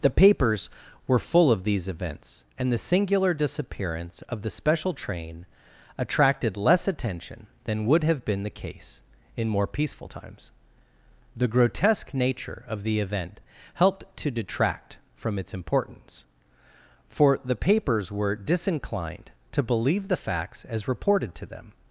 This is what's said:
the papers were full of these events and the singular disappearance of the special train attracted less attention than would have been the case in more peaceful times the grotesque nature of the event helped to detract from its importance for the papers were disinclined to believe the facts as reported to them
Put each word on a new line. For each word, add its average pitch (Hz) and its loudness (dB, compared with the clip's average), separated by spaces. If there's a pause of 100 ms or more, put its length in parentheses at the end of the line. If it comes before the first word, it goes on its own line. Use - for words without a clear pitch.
the 139 4
papers 131 6 (380)
were 127 4
full 165 4
of 95 2
these 98 0
events 82 -8 (120)
and 127 0
the 120 2
singular 190 2
disappearance 92 -4
of 110 -6
the 107 -4
special 160 0
train 85 -8 (520)
attracted 131 2
less 120 4
attention 101 -6 (180)
than 107 0
would 151 4
have 156 0
been 98 0
the 104 -4
case - -12 (340)
in 113 -2
more 101 2
peaceful - -4
times - -14 (840)
the 117 0
grotesque 123 2
nature 131 -2
of 107 -6
the 107 0
event 95 -4 (340)
helped - 0
to 147 -2
detract 113 -4 (160)
from 101 -4
its - -8
importance - -6 (840)
for 139 4
the 123 0
papers 131 2
were 104 0
disinclined 104 -4 (220)
to 135 0
believe 127 0
the 196 0
facts - -6
as 110 -4
reported 143 0
to - -10
them 87 -16 (180)